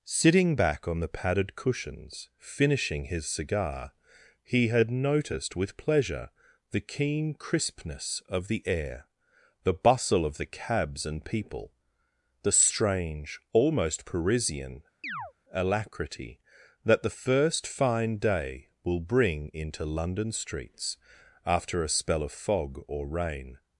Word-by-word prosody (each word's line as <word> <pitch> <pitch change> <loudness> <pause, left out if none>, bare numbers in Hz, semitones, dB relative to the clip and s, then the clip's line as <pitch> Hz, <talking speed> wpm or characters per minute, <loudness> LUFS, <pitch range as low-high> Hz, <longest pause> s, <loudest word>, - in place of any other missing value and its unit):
Sitting 170 0 +6
back 85 - +1
on 85 -1 -2
the 80 - -3
padded 95 +2 -1
cushions, 125 -2 -5
finishing 135 - +1
his 80 -1 -5
cigar, - - -3 0.5
he 120 -2 +3
had 115 -1 +4
noticed 140 -2 -1
with 95 +1 -3
pleasure 135 - +1 0.4
the - - -1
keen 150 +1 -2
crispness 140 - -3
of 90 0 -3
the 110 0 -3
air, 75 -4 -3 0.6
the 95 - +3
bustle 115 -3 +4
of 75 0 -4
the - - -4
cabs 75 +1 -3
and 75 +1 -7
people; 110 -3 -6 0.7
the - - +1
strange, 85 -8 +4
almost 115 - +3
Parisian, 80 - -1 0.7
alacrity 95 +3 -3 0.5
that - - +6
the - - -1
first 140 +5 +2
fine 115 -5 +1
day 75 - -1
will 85 -1 -1
bring 85 -7 +2
into 80 0 -7
London 90 +8 -3
streets - - -5 0.5
after 85 0 +1
a - - -5
spell 75 0 +2
of 75 - -8
fog 70 -2 -2
or 70 -1 -5
rain. 70 -6 -6
90 Hz, 125 wpm, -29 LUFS, 80-120 Hz, 0.7 s, Sitting